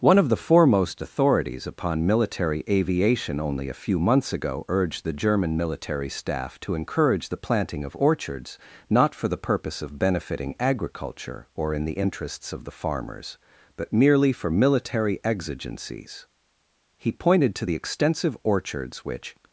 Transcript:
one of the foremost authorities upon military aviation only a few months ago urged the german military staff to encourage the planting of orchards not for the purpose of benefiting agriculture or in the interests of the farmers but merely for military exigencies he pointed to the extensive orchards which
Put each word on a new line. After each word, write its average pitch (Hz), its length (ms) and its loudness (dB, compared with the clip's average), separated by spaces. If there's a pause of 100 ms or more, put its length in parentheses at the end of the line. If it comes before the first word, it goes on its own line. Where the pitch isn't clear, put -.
one 156 160 8
of 170 120 4
the 113 80 4
foremost 127 600 4
authorities 87 680 0
upon 82 400 -2
military 95 600 0
aviation 92 720 0
only 69 300 -2
a - 120 -10
few 92 180 0
months 117 340 2
ago 71 340 -6
urged 90 360 0
the 82 100 -4
german 95 420 0
military 78 540 -2
staff 65 520 -6
to - 120 -4
encourage 95 560 0
the - 140 -6
planting 92 400 -2
of 69 120 -8
orchards 76 640 -2 (320)
not 131 240 4
for - 140 -4
the 87 100 -2
purpose - 460 -4
of 71 160 -10
benefiting 85 600 0
agriculture 73 920 -6
or 78 220 -2
in 76 100 -2
the 80 140 -4
interests - 520 -4
of 62 140 -10
the - 80 -10
farmers 58 640 -6 (380)
but - 180 -6
merely 139 400 6
for - 160 -4
military 110 760 2
exigencies 65 1000 -6 (720)
he - 140 -2
pointed 165 420 4
to - 140 -4
the 87 100 0
extensive 151 680 -2
orchards 90 580 -2
which - 360 -8 (180)